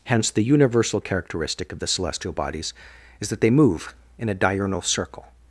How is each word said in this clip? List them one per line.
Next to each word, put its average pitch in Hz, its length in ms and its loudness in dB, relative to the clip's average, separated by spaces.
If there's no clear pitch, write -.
Hence 113 260 2
the 110 120 0
universal 120 560 2
characteristic 87 720 -6
of - 80 -12
the 85 80 -6
celestial 87 460 -4
bodies 73 400 -6
is - 100 -8
that 110 120 -4
they 113 100 4
move 123 420 4
in 110 120 -4
a 98 60 -2
diurnal 95 460 0
circle. - 500 -6